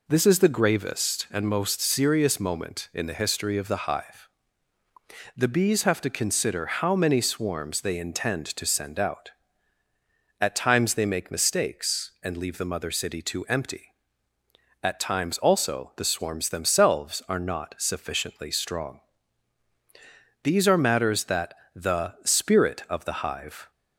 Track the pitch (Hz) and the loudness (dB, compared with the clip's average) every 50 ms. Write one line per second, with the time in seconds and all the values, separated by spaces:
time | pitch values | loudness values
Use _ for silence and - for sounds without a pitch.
0 | _ - 143 165 - 208 185 180 196 170 123 113 113 104 110 104 98 - - - | _ 2 2 6 8 6 8 8 6 4 6 6 4 4 4 2 0 -4 -4 -2
1 | - - - - - - - 104 101 104 104 104 101 95 - - - - - 135 | -2 -2 -2 -4 -8 -6 -4 -2 0 0 0 0 0 -2 -2 -2 -2 -2 2 2
2 | 135 147 151 156 151 139 - - 101 90 87 82 82 82 85 - - - - - | 4 4 4 4 4 2 2 0 0 -2 -2 -2 -6 -8 -10 -12 -14 -10 -6 -6
3 | 85 82 82 - 107 101 - - - 104 101 101 98 101 101 92 - - 73 69 | -6 -6 -4 -2 -2 -2 -2 -2 -2 -2 -2 -2 -2 -2 -4 -4 -2 -2 -4 -4
4 | - - - - - _ _ _ _ _ _ _ _ _ _ _ _ _ _ - | -4 -10 -20 -20 -20 _ _ _ _ _ _ _ _ _ _ _ _ _ _ -20
5 | _ _ - - - - _ 127 127 123 120 165 190 202 220 202 - 202 165 - | _ _ -20 -20 -20 -18 _ 0 0 2 2 2 2 2 2 2 2 0 0 0
6 | - 139 - - 113 104 - - - 117 90 87 80 - - - - 175 196 190 | -2 -4 -2 -2 -2 0 0 0 0 0 -2 -2 -4 -4 -4 -2 0 0 2 4
7 | 170 156 143 123 110 - - - 113 101 87 78 73 76 - - - 101 90 87 | 4 4 4 4 2 0 -2 -2 -4 -4 -4 -4 -6 -6 -8 -6 -4 -4 -4 -4
8 | 87 87 87 - - 117 98 82 73 - - - 82 - - - 76 71 78 95 | -6 -6 -6 -4 -4 -4 -4 -4 -6 -8 -10 -6 -4 -2 -2 -2 -4 -6 -4 -2
9 | 101 87 76 - _ - _ _ _ _ _ _ _ _ _ _ _ _ _ _ | -2 -2 -4 -8 _ -20 _ _ _ _ _ _ _ _ _ _ _ _ _ _
10 | _ _ _ _ _ _ _ _ 104 104 - - - 127 123 120 120 113 - 113 | _ _ _ _ _ _ _ _ -2 -2 0 0 2 4 6 6 4 2 2 0
11 | 107 101 95 92 - - - 92 - - - 185 135 71 - _ - - - - | 0 0 0 -2 -4 -6 -4 -2 -2 0 0 0 -4 -4 -6 _ -6 -4 -4 -4
12 | - - _ _ - 95 87 85 92 92 82 - 95 90 87 85 85 82 - - | -6 -10 _ _ -8 -6 -6 -4 -6 -6 -4 -6 -4 -4 -4 -4 -4 -4 -6 -4
13 | - 85 82 82 - - - 92 - - 120 135 131 - - - - _ _ _ | -6 -6 -8 -6 -8 -6 -6 -6 -2 -2 -2 -2 -2 -6 -12 -14 -14 _ _ _
14 | _ _ _ _ _ _ _ _ _ _ _ _ _ _ _ _ - 95 - - | _ _ _ _ _ _ _ _ _ _ _ _ _ _ _ _ -4 -4 -4 -4
15 | - - 98 95 90 85 - - - 156 190 190 - - 71 65 65 - _ - | -4 -2 -2 -2 -2 -4 -4 2 4 4 4 4 2 -4 -4 -6 -8 -12 _ -6
16 | - - - - - 82 80 80 - - - 82 80 - - - 202 160 87 73 | -4 -4 -2 -2 -4 -6 -4 -4 -6 -4 -6 -4 -2 0 4 6 6 4 4 0
17 | 73 73 - - - - 95 90 87 92 87 78 76 - - - - - - 78 | -2 -8 -12 -12 -6 -4 -4 -4 -2 -4 -4 -6 -6 -10 -10 -6 -4 -4 -4 -4
18 | - - 76 - - 76 _ _ 80 76 - - - - 87 82 78 67 65 - | -8 -6 -6 -6 -6 -6 _ _ -10 -6 -6 -6 -4 -4 -6 -6 -6 -8 -12 -18
19 | _ _ _ _ _ _ _ _ _ _ _ _ _ _ _ _ _ _ _ - | _ _ _ _ _ _ _ _ _ _ _ _ _ _ _ _ _ _ _ -20
20 | - - - - _ _ _ _ _ 139 170 202 185 202 190 170 143 117 117 117 | -20 -20 -20 -20 _ _ _ _ _ 0 2 4 4 6 4 6 6 4 4 4
21 | 117 110 107 101 - - 95 87 85 - - _ _ _ _ 95 87 95 90 85 | 4 2 0 0 0 0 -2 -2 -2 -6 -10 _ _ _ _ -4 0 0 0 0
22 | 85 92 - - - - - - - - 214 214 131 76 65 - - - 87 82 | -2 -4 -8 -6 -2 0 0 0 4 6 6 6 6 4 0 -6 -6 -6 -6 -4
23 | - 82 80 - - 78 67 69 71 76 - - - _ _ _ _ _ _ | -4 -6 -6 -4 -4 -6 -6 -6 -12 -16 -16 -18 -20 _ _ _ _ _ _